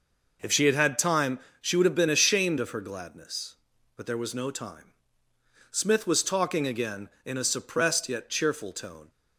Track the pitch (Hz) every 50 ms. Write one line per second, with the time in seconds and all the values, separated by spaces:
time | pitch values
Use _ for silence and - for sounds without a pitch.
0 | _ _ _ _ _ _ _ _ - 107 - - 147 143 131 147 151 147 131 -
1 | - 175 165 151 143 131 131 127 - - _ _ - - 175 175 180 180 151 160
2 | 170 156 151 139 - - 208 196 190 180 160 131 120 - - 113 98 101 98 92
3 | 87 82 73 85 78 - - - - - - _ _ _ _ _ _ _ _ -
4 | 107 - 120 117 120 110 117 123 127 135 135 - 120 101 82 78 76 _ _ _
5 | _ _ _ _ _ _ _ _ _ _ _ _ - _ - - - 190 220 214
6 | - 180 160 - - - 190 190 180 175 180 165 143 135 120 113 120 110 101 101
7 | 101 - _ _ _ 135 131 131 123 - - 127 - - - 120 165 165 - -
8 | - - 123 113 - _ - - 160 156 139 - 110 95 - - - 95 82 80
9 | 76 78 _ _ _ _ _